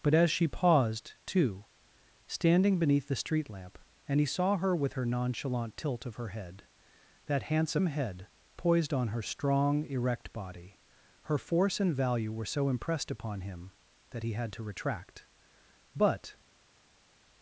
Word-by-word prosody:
But 150 - +4
as 170 +1 +7
she 170 0 +3
paused, 135 -10 +3
too, 115 - +1 0.6
standing 180 +3 +4
beneath 145 -3 +3
the 140 - -1
street 155 +2 -1
lamp, 95 -2 -13 0.3
and 145 0 +2
he 150 - +5
saw 185 +7 +2
her 190 0 +1
with 140 -5 0
her 130 -2 -2
nonchalant 125 -1 -2
tilt 125 -7 -4
of 120 -3 -7
her 120 -1 -6
head, 100 -2 -10 0.6
that 140 -2 0
handsome 160 +2 +1
head 115 - -4 0.3
poised 170 -3 +2
on 125 -4 +1
her 115 +1 -3
strong, 140 +4 +1
erect 125 -3 -2
body, 95 -3 -11 0.4
her 150 -1 0
force 180 +7 +1
and 185 -6 +2
value 120 -4 0
were 110 0 -5
so 140 +5 0
impressed 140 +5 -2
upon 110 -3 -6
him 95 0 -10 0.4
that 120 -2 -8
he 115 -1 -2
had 115 0 -4
to 115 - -8
retract. 105 -3 -6 0.7
But - - +1
135 Hz, 155 wpm, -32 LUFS, 110-155 Hz, 0.7 s, as